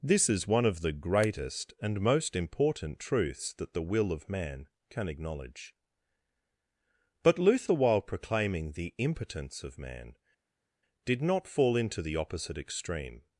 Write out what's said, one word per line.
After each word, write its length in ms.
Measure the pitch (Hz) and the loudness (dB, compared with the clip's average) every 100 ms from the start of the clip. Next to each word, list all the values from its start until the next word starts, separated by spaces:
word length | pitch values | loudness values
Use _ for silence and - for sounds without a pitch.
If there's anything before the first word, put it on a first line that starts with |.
This 280 | 139 196 - | 4 4 4
is 160 | 98 98 | 2 4
one 180 | 113 | 4
of 160 | 120 82 | 4 2
the 120 | 82 | -2
greatest 800 | 73 85 101 107 98 67 - - - | -2 0 2 2 -2 -8 -8 -12 -6
and 220 | 107 104 | -4 2
most 340 | 104 151 - | 4 2 2
important 640 | 92 85 - 147 151 78 - | -2 -4 2 2 2 -8 -8
truths 560 | - 131 76 - - - | -2 0 0 -4 -10 -8
that 160 | 85 | -6
the 80 | 87 | -4
will 280 | 82 110 104 | 0 0 2
of 180 | 78 - | -2 -4
man 360 | 98 80 67 69 _ _ | -6 -6 -8 -14 _ _
can 180 | - 95 | -6 -6
acknowledge. 680 | 73 80 76 62 - - _ _ _ _ _ _ _ _ _ _ _ _ _ _ _ | -6 -6 -6 -10 -16 -20 _ _ _ _ _ _ _ _ _ _ _ _ _ _ _
But 160 | 165 170 | 4 6
Luther, 380 | 180 254 - | 4 4 2
while 260 | 165 127 107 | 4 6 4
proclaiming 720 | - 104 - 110 104 87 78 | 0 -8 -2 0 0 -2 -4
the 240 | 78 87 - | -6 -8 -4
impotence 680 | 131 160 - - 69 - | -4 -4 -8 -8 -10 -10
of 120 | 73 - | -12 -12
man, 380 | 65 62 58 62 _ _ _ _ _ _ _ _ | -12 -12 -14 -20 _ _ _ _ _ _ _ _
did 160 | - 123 | -2 0
not 280 | 160 185 - | 2 0 -2
fall 280 | - 127 120 | 4 4 4
into 240 | 110 - | 0 -2
the 160 | 80 78 | -2 -2
opposite 420 | 78 85 - 76 | -2 -6 -6 -8
extreme. 640 | 69 - - 82 64 58 _ | -8 -10 -6 -6 -6 -14 _